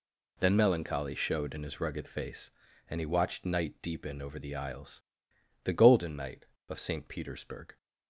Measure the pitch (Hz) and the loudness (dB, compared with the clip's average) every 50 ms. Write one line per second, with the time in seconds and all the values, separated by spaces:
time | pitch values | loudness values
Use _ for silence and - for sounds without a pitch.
0 | _ _ _ _ _ _ _ _ 92 92 98 104 107 101 87 82 80 - 78 73 | _ _ _ _ _ _ _ _ 2 4 4 6 4 4 4 0 0 -2 -2 -2
1 | 73 69 73 - - - 85 76 73 71 69 76 73 71 - - 82 80 71 73 | -2 -4 -4 -6 -2 -2 -2 -2 -2 -4 -6 -6 -8 -8 -4 -4 -4 -2 -2 -6
2 | 71 - - - 67 67 - - - - _ _ _ _ - - _ - 82 85 | -8 -6 -6 -6 -6 -6 -8 -10 -12 -12 _ _ _ _ -20 -20 _ -6 -4 -4
3 | 80 76 85 87 90 92 - - - 90 87 87 85 - - _ - 87 82 73 | -2 0 2 2 2 0 -2 -6 -2 0 0 0 0 -2 -6 _ -6 -6 -6 -4
4 | - 73 71 69 71 71 71 76 67 71 69 67 69 67 64 67 71 - - - | -6 -8 -6 -6 -8 -8 -8 -8 -8 -6 -6 -4 -4 -6 -6 -8 -10 -12 -14 -16
5 | _ _ _ _ _ _ _ _ _ _ _ _ _ - 87 - 113 123 131 - | _ _ _ _ _ _ _ _ _ _ _ _ _ -4 4 8 10 10 10 8
6 | 87 82 76 71 67 67 - - - _ _ _ _ - 90 - - - 85 76 | 4 -4 -4 -4 -6 -6 -8 -12 -20 _ _ _ _ -10 -6 -4 -2 -2 -4 -4
7 | - _ - 87 78 71 65 - - _ 71 - 78 - - _ _ _ _ _ | -6 _ -8 -6 -6 -6 -8 -10 -10 _ -12 -12 -12 -16 -20 _ _ _ _ _
8 | _ | _